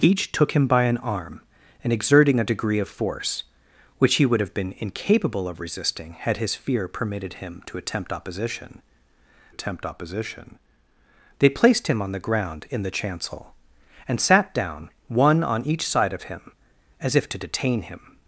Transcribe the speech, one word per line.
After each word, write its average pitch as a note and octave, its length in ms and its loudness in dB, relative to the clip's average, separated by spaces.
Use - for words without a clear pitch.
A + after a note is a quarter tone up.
Each F#3 300 2
took - 220 2
him C#3+ 140 4
by B2 180 4
an A#2+ 140 2
arm, G2+ 440 -6
and A#2+ 80 0
exerting C#3 480 6
a G#2+ 60 2
degree G#2+ 340 0
of F#2+ 80 -2
force, - 560 -4
which - 180 4
he C#3+ 100 4
would A#2 140 2
have G2 140 -2
been F#2+ 240 -4
incapable G#2+ 720 0
of F2 120 -8
resisting E2 580 -8
had A2 200 -2
his A2 180 -4
fear A2 320 -2
permitted G2+ 460 -6
him F2+ 320 -12
to - 120 -10
attempt F#2 360 -6
opposition - 680 -8
attempt - 380 -8
opposition, E2+ 720 -10
they C#3 100 6
placed A#3 380 4
him A2+ 140 0
on G2 100 -4
the F#2+ 80 -4
ground F#2 500 -2
in A2 140 -4
the F#2+ 80 -4
chancel, - 600 -8
and B2 100 0
sat - 340 2
down, D#2+ 380 -6
one D3 340 4
on B2 240 -2
each D#3 220 -2
side G2+ 260 0
of F#2 100 -10
him, - 280 -14
as C3+ 160 -2
if - 140 2
to F#2+ 100 -8
detain A#2+ 440 -4
him. - 340 -18